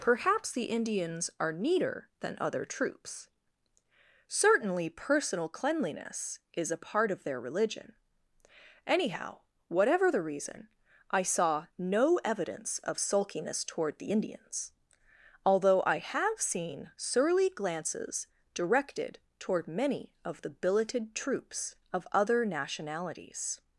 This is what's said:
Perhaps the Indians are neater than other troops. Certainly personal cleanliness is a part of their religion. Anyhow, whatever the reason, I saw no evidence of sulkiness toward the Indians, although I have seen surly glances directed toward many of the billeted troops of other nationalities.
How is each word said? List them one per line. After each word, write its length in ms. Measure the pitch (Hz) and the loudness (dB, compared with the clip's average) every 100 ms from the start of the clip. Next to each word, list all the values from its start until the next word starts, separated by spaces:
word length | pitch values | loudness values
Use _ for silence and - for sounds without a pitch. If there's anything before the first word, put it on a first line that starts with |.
Perhaps 520 | - 240 370 440 - | 4 4 4 2 0
the 100 | 262 | -4
Indians 640 | - 233 220 208 165 165 175 _ | -2 0 0 0 -2 -4 -8 _
are 140 | 160 | -2
neater 560 | 160 254 359 156 - - _ | 0 2 2 2 -4 -12 _
than 140 | - - | -8 -2
other 240 | 156 - | -2 -2
troops. 640 | - - 165 - - - - _ _ _ _ _ _ _ _ _ _ | -6 -4 -4 -4 -16 -16 -18 _ _ _ _ _ _ _ _ _ _
Certainly 640 | - 403 311 220 180 165 | 2 6 6 4 -2 -4
personal 580 | - - 285 - 180 160 | -6 2 2 2 -4 -4
cleanliness 920 | - 269 330 185 - - - - - _ | -2 -2 0 -2 -4 -10 -10 -10 -12 _
is 180 | - 160 | -4 -4
a 60 | 165 | -4
part 340 | - 208 220 | -2 0 2
of 140 | 175 | 0
their 160 | 156 127 | -4 -4
religion. 540 | 123 165 220 - - _ _ _ _ _ _ - - - - | -4 0 0 -2 -14 _ _ _ _ _ _ -20 -20 -16 0
Anyhow, 520 | 339 285 160 - - _ _ _ | 0 2 -4 -8 -12 _ _ _
whatever 420 | 170 214 359 370 | 2 4 4 4
the 120 | 214 | 2
reason, 480 | 160 143 - - 220 _ _ _ _ | -2 -6 -10 -12 -18 _ _ _ _
I 120 | 190 | 0
saw 420 | 180 - 170 151 170 - | 2 4 4 2 -2 -6
no 400 | 180 202 285 349 | 0 4 4 4
evidence 560 | - 220 156 - - - | 2 -2 -2 -6 -6 -6
of 220 | - 160 | -4 -4
sulkiness 640 | - 202 196 - 165 - | 0 0 0 -6 -6 -6
toward 320 | - - 156 - | -6 -2 -4 -4
the 160 | - | 0
Indians, 640 | 214 - - _ - - _ _ _ _ _ - - | 0 0 -10 _ -10 -10 _ _ _ _ _ -20 -2
although 360 | 196 190 190 190 - | 2 6 6 6 4
I 120 | 156 | 0
have 420 | - 277 392 440 | -2 0 0 0
seen 500 | - - 170 135 - - | -2 -2 -6 -8 -14 -12
surly 520 | - 240 302 370 381 | -2 2 4 4 2
glances 800 | 381 196 165 156 - - - - _ _ | 0 -4 -2 -4 -6 -6 -8 -10 _ _
directed 680 | - 175 254 277 - - - _ _ | -4 2 2 2 -8 -8 -10 _ _
toward 260 | - 180 | -2 -2
many 480 | 160 165 285 175 - _ | 0 -2 0 -2 -8 _
of 160 | 170 - | -10 -8
the 80 | 165 | -10
billeted 680 | 139 180 208 220 247 220 | -2 2 2 2 -2 -4
troops 640 | - - 214 _ - - - _ | -6 -2 -2 _ -10 -10 -12 _
of 120 | 185 - | -6 0
other 340 | 196 208 240 | 2 4 2
nationalities. 1160 | 226 151 143 - 151 156 180 - - - - - _ | 0 -2 -4 -6 -6 -6 -6 -10 -14 -10 -8 -10 _